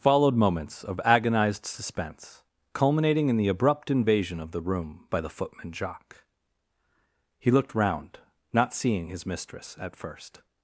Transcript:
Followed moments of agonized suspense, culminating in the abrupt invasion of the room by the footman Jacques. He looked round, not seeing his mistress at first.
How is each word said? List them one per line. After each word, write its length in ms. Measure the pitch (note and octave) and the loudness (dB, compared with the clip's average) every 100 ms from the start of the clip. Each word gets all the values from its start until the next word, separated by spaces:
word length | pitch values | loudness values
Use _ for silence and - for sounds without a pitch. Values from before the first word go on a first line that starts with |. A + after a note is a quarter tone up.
Followed 320 | C#3 C#3+ C#3+ | 4 6 4
moments 500 | A#2+ G#2 E2+ D2 - | 4 4 2 -6 -10
of 160 | - F#2 | -8 -2
agonized 600 | A#2 A#2 A2+ A2+ G#2+ G#2 - | 4 4 4 2 2 -2 -10
suspense, 760 | - - - D#2+ - - - _ _ _ | -12 -10 -8 -8 -10 -20 -20 _ _ _
culminating 560 | - C#3 D3+ D#3 D3+ D3 | 0 2 2 2 2 2
in 80 | A2+ | 2
the 140 | G2+ | 2
abrupt 400 | F#2 C3 D3 - | 2 2 0 -2
invasion 500 | C3+ A2 G#2+ F2 E2+ | 0 4 2 2 -6
of 120 | D#2+ | -6
the 100 | E2+ | -6
room 440 | E2+ F#2 D#2+ D2+ - | -2 -4 -4 -12 -6
by 100 | F2+ | -4
the 80 | D#2 | -4
footman 460 | - F#2 - F2 | -8 -8 -8 -14
Jacques. 500 | E2 F#2+ F2 _ - _ _ _ _ _ _ _ _ _ _ _ _ | -8 -10 -10 _ -20 _ _ _ _ _ _ _ _ _ _ _ _
He 120 | A#2+ | 2
looked 240 | C3 C3 | 2 2
round, 440 | A2 G2+ D#2 - - _ _ _ | 0 0 0 -10 -20 _ _ _
not 180 | A#2 A#2+ | 0 0
seeing 360 | - B2+ G2+ E2 | -2 -2 -2 -6
his 180 | F2+ - | -10 -8
mistress 500 | F2 - - - - | -8 -10 -16 -18 -12
at 200 | F#2 - | -12 -10
first. 420 | D#2+ - - - _ _ | -14 -14 -20 -20 _ _